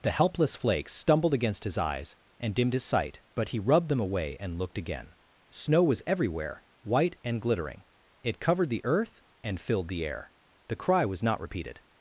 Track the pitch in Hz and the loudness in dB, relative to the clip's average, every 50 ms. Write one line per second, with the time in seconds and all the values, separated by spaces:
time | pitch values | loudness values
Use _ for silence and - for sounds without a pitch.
0 | - 113 85 - 160 185 175 170 160 135 - - - 120 95 76 - - - - | -2 -2 2 4 2 2 4 2 2 2 2 0 0 2 2 0 -2 -2 -2 0
1 | - - 151 156 156 165 147 120 120 110 101 - - 107 92 104 85 76 71 67 | 4 4 4 4 4 2 2 2 2 0 -2 -2 -2 -2 0 0 0 0 -2 -4
2 | - - - _ _ _ _ _ - 110 98 123 123 123 117 131 - - - 101 | -6 -8 -8 _ _ _ _ _ -4 -2 0 2 0 2 2 2 2 2 2 2
3 | 78 73 - - _ _ _ 120 110 - - 110 98 113 147 170 170 147 147 127 | 0 0 -8 -14 _ _ _ -4 -4 -2 -4 -2 2 4 4 4 4 2 0 0
4 | 104 92 98 92 80 71 76 - 101 90 85 87 92 90 - 104 85 85 78 62 | 0 0 0 -2 -2 -2 -6 -6 -8 -6 -4 -4 -4 -4 -4 -8 -6 -6 -6 -8
5 | 58 - - _ _ _ _ _ _ _ - - - 147 151 170 180 156 120 101 | -8 -14 -20 _ _ _ _ _ _ _ -6 -4 0 2 4 4 4 4 2 0
6 | - - 190 185 151 95 78 82 78 73 64 - _ _ _ _ - 101 113 135 | 0 -2 -2 0 0 -2 -2 -4 -6 -6 -8 -12 _ _ _ _ -4 0 2 2
7 | 165 175 - - - 120 117 113 101 120 113 90 80 69 - - - _ _ _ | 2 0 -2 -6 -6 -4 -4 -2 0 0 0 0 -2 -8 -8 -14 -20 _ _ _
8 | _ _ _ _ - 120 107 - - 160 175 180 180 139 120 95 - 120 151 196 | _ _ _ _ -6 -6 -4 0 0 0 2 2 0 -2 -2 -2 0 2 2 2
9 | 226 - - - _ _ _ _ - 110 95 90 - - 117 98 87 82 92 85 | 0 -2 -8 -20 _ _ _ _ -6 -6 -6 -6 -2 -2 0 0 0 -2 -4 -2
10 | 80 76 65 57 - - _ _ _ _ _ _ _ - 117 - - - 185 185 | -2 -4 -4 -8 -10 -16 _ _ _ _ _ _ _ -8 -8 -2 2 2 4 4
11 | 147 101 95 87 110 113 110 - 85 - - 92 80 60 - - _ _ _ _ | 2 0 -2 0 0 0 0 -2 -4 -8 -8 -8 -8 -8 -12 -16 _ _ _ _